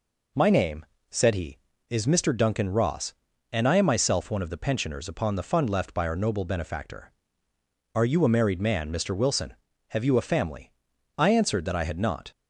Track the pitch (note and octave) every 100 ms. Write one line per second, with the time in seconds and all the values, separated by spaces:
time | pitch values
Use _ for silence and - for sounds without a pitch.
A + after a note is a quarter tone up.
0 | _ _ _ C3 F3+ F3 F2 D#2 - _
1 | _ - A#2+ G2+ D#2 - _ _ _ A#2
2 | G#2+ E3+ - A2+ A2 G#2 G2 G2+ F#2 C2+
3 | - _ _ _ _ A2+ A#2+ F3+ F#3+ A2+
4 | - F#2 - G#2 E2+ E2+ - C3 - C#2+
5 | - D#2+ A2 G2 - E3+ B2+ G2 - -
6 | E2 E2 A2 G2+ F#2 F#2 D#2+ D2+ - G#1
7 | - _ _ _ _ _ _ _ _ A2
8 | A#2 E3 C3 A#2 A2 F2+ G#2+ F#2+ D2+ E2
9 | - F#2+ C3 - C#2+ - _ _ _ A2+
10 | B2+ A#2+ - D#3+ F2 C#2 - _ _ _
11 | _ - E3 A3+ G#3+ G2 E2+ F2 E2 E2+
12 | G#2+ D#2 - _